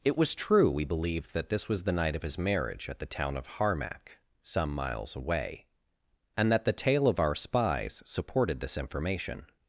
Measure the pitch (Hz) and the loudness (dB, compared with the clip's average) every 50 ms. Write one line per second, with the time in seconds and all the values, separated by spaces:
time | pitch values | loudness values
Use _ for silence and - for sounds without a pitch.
0 | _ 143 - 147 160 151 - - - - 208 208 160 87 69 73 76 67 85 80 | _ 0 2 4 4 2 2 0 2 4 6 6 6 6 4 0 -2 -2 0 0
1 | 82 87 82 82 76 - - 82 76 - 107 104 - - 110 95 90 98 90 87 | 0 0 0 -2 -4 -4 -4 -4 -2 0 -2 -2 0 -2 -2 -2 0 0 0 2
2 | 82 80 76 78 - 78 - - 87 98 101 87 64 55 50 - - - 73 - | 0 0 -2 -2 -4 -4 -2 -2 0 0 0 0 -2 -4 -6 -8 -10 -10 -8 -10
3 | - - - - 73 69 69 69 65 - - - 107 104 92 78 64 - - - | -8 -8 -6 -4 -4 -4 -4 -6 -8 -10 -4 -2 0 0 0 -2 -4 -8 -10 -14
4 | _ - - _ _ _ _ _ _ - - 92 80 73 73 71 67 65 57 55 | _ -20 -20 _ _ _ _ _ _ -2 0 0 0 0 -2 -4 -4 -4 -4 -6
5 | 52 - - 67 64 85 85 78 58 - - - _ _ _ _ _ _ _ _ | -6 -6 -6 -6 -4 -2 -2 -2 -2 -6 -10 -14 _ _ _ _ _ _ _ _
6 | _ _ _ _ _ _ _ - 107 110 113 113 - 117 104 - - 135 139 143 | _ _ _ _ _ _ _ 2 2 4 4 4 2 0 0 2 2 2 4 6
7 | 139 127 90 87 80 76 76 - - - - 123 117 98 73 60 52 52 - - | 4 4 4 4 2 2 2 0 -2 0 2 2 2 2 0 0 -2 -6 -8 -8
8 | - - - - 87 - - 131 123 87 73 64 - 69 - - 67 - - 73 | -6 -4 -4 -4 -4 -2 0 0 2 2 0 -2 -2 -4 -2 -4 -4 -4 -4 -2
9 | 78 90 98 90 - - 62 - - - _ _ _ | -2 -2 -2 -2 -4 -6 -8 -10 -12 -18 _ _ _